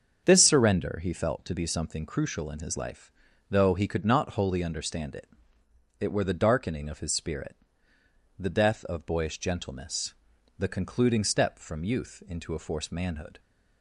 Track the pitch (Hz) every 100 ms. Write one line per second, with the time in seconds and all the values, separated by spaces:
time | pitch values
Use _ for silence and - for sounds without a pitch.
0 | _ _ - 180 - 147 113 92 - -
1 | 87 80 82 - - 87 82 87 82 80
2 | 80 - 151 - 76 76 76 69 60 -
3 | - _ _ _ _ 98 98 90 101 -
4 | 98 135 - - 98 90 85 78 - 85
5 | 73 - _ - _ _ _ _ _ _
6 | 101 101 92 87 110 127 - 78 73 73
7 | 78 - - 69 - - _ _ _ _
8 | _ _ _ - 92 82 107 - - 85
9 | - 82 80 - 95 87 - 65 71 -
10 | - _ _ _ _ - 95 - 90 -
11 | 123 113 101 - 120 - - 80 90 120
12 | - - - 85 - 78 - 78 - 82
13 | 90 76 - - _ _ _ _